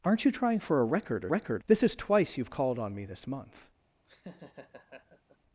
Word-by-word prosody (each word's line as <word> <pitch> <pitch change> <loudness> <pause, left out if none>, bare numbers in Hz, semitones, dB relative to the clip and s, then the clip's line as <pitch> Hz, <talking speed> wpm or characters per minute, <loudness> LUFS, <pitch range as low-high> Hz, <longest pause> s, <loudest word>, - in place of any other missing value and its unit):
"Aren't 215 +7 +2
you 280 - +7
trying 240 -3 0
for 160 -6 +1
a 120 - +4
record 190 - -2
or - - -5
record? 220 - -2
This 220 +2 +6
is 230 - +3
twice 205 -8 +2
you've 125 - -5
called 130 -3 -2
on 100 -2 -6
me 100 0 -10
this 95 +4 -13
month." 135 0 -11
160 Hz, 185 wpm, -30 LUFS, -, -, you